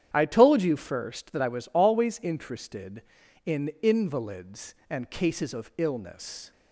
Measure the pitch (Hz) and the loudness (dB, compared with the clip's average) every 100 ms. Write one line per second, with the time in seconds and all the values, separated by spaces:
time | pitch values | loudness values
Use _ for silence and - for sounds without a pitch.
0 | _ 151 156 220 269 285 185 147 - 131 | _ 0 2 8 8 8 2 0 -2 -6
1 | 110 - - 156 127 123 - 165 202 226 | -6 -10 -10 -4 -2 -4 -2 4 4 4
2 | 233 - 175 160 - 120 - 104 95 107 | 0 -2 -6 -6 -8 -12 -10 -12 -12 -14
3 | _ _ _ _ - 151 147 - 220 226 | _ _ _ _ -4 -2 -4 0 2 2
4 | 196 139 107 92 92 107 - - _ 143 | 0 -4 -6 -10 -14 -18 -18 -20 _ -8
5 | 120 - 170 - 143 120 - - 160 123 | -8 -2 -2 -2 -6 -8 -10 -4 -2 -2
6 | 90 90 - - - _ _ | -10 -14 -16 -16 -18 _ _